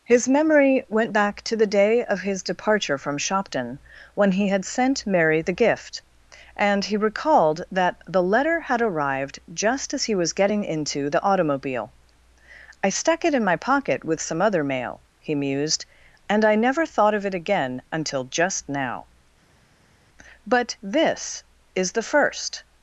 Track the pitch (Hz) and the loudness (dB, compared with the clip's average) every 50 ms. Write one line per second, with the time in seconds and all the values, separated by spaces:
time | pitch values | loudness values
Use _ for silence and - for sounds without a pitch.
0 | _ - 233 247 226 247 269 285 311 320 311 294 277 269 262 254 - - 202 220 | _ 4 4 4 4 4 2 4 4 6 6 6 6 6 4 2 0 0 0 0
1 | 233 - 202 214 208 202 202 - _ - 233 214 220 202 208 202 202 208 226 240 | 0 2 2 0 0 0 -2 -6 _ -4 0 0 0 2 4 2 4 4 4 0
2 | 233 - 202 180 180 202 196 185 - 196 175 - - 214 214 202 - - 185 175 | 0 -2 -4 -4 -2 -6 -6 -4 -6 -8 -8 -4 0 0 0 0 0 -2 -4 -4
3 | - 151 143 143 - - 190 196 196 - - 139 123 120 127 - - - - - | -4 -6 -6 -4 -4 -2 -2 -4 -4 -4 -6 -6 -6 -6 -10 -12 -16 -20 -20 -20
4 | - - _ - 202 196 180 196 208 190 196 196 185 - - - 254 262 277 - | -20 -12 _ 2 2 2 2 2 0 0 0 -2 -2 -4 -2 0 0 0 0 -2
5 | - 208 190 175 160 156 156 160 156 - 180 - 240 202 135 - - - - - | -2 0 2 2 4 4 2 2 0 -2 0 2 2 2 2 0 -6 -16 -18 -18
6 | _ _ _ _ _ _ - - - - - - 208 202 202 196 190 185 214 208 | _ _ _ _ _ _ -20 -20 -20 -20 -4 -2 0 0 0 0 -2 -2 -2 0
7 | 208 220 214 - - 311 311 240 170 156 156 165 175 _ - 190 180 175 - - | 0 -2 -2 -2 2 4 4 6 6 4 2 -2 -6 _ -2 0 0 0 0 -4
8 | - - 165 190 175 185 202 247 285 320 339 330 - - 262 226 233 220 170 156 | -12 -2 0 0 2 4 2 2 2 0 -2 -2 -2 -2 -2 0 0 0 0 -2
9 | 143 139 135 135 139 139 - - _ - 165 165 190 214 262 277 - - - 269 | -2 -2 -2 -4 -4 -8 -10 -20 _ -14 -8 -2 0 0 0 -2 -6 -6 -6 -6
10 | - - 214 185 170 165 - - 196 202 214 208 196 - 160 156 147 - - 147 | -2 -2 0 0 0 0 2 2 2 2 2 -2 -2 -4 -4 -4 -4 -4 -4 -4
11 | 139 147 143 170 - 196 196 185 170 151 139 131 - 143 131 117 107 117 _ _ | -4 0 0 0 2 2 2 2 2 0 -2 -2 -4 -6 -6 -6 -6 -8 _ _
12 | _ _ _ _ _ _ _ _ _ - - - - - - _ - 196 196 - | _ _ _ _ _ _ _ _ _ -20 -20 -20 -20 -20 -8 _ -2 -2 -2 0
13 | - 320 330 330 - 339 294 254 220 190 170 160 - 240 269 277 269 - 135 - | 0 0 0 2 2 0 2 2 2 2 0 0 0 0 0 0 2 -2 -4 -2
14 | - 151 160 151 - - 170 165 190 220 202 165 147 139 135 127 120 104 64 - | -2 -4 -4 -4 -4 -6 -2 0 0 2 2 0 0 -2 -4 -4 -6 -8 -10 -12
15 | _ _ _ _ _ - 156 143 139 139 135 139 147 156 - - - _ _ _ | _ _ _ _ _ -4 -4 -2 -2 -2 -2 -2 -2 -2 -4 -4 -6 _ _ _
16 | - - - _ _ - 208 214 214 214 214 214 226 254 262 330 320 - - - | -20 -20 -20 _ _ 0 2 4 4 4 4 4 2 2 0 0 -2 -2 2 2
17 | 208 214 208 208 196 202 190 180 160 202 202 180 139 127 127 127 - _ - 160 | 2 2 2 0 -4 -4 -6 -6 -2 -2 0 0 0 -2 -6 -10 -10 _ -6 -6
18 | 151 - - 135 127 127 - - 170 190 185 - - - 139 143 135 123 110 78 | -4 -4 -4 -6 -6 -4 0 0 0 0 0 -6 -8 -6 -6 -6 -4 -6 -8 -10
19 | - _ _ _ _ _ _ _ _ _ _ _ _ _ _ _ _ _ _ _ | -12 _ _ _ _ _ _ _ _ _ _ _ _ _ _ _ _ _ _ _
20 | _ _ _ _ - - - _ _ 208 247 247 240 - - _ - 196 208 311 | _ _ _ _ -20 -20 -20 _ _ 0 0 0 0 -2 -8 _ -10 -2 0 2
21 | 320 185 107 - - - - - _ _ _ _ _ _ _ 185 185 180 - 226 | 2 2 0 -2 -6 -12 -12 -14 _ _ _ _ _ _ _ -4 -4 -2 -2 -6
22 | 214 - - 294 269 - - - - - - - - _ _ _ | -4 0 2 2 2 2 -2 -6 -10 -10 -10 -12 -16 _ _ _